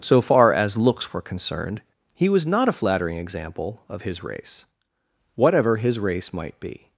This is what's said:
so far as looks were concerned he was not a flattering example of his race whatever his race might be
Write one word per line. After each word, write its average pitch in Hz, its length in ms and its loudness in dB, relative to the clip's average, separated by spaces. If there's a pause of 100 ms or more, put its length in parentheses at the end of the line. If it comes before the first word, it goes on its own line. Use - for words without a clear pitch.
so 127 160 6
far 120 320 6
as 101 260 0
looks 120 360 0
were 87 80 -6
concerned 87 640 -8 (320)
he 180 120 2
was 190 200 2
not 214 200 2
a 165 60 0
flattering 90 460 0
example 85 680 -8
of 98 160 -12
his 87 220 -8
race - 420 -12 (720)
whatever 120 420 4
his 117 220 0
race 90 340 -4
might 82 280 -10
be - 240 -14 (120)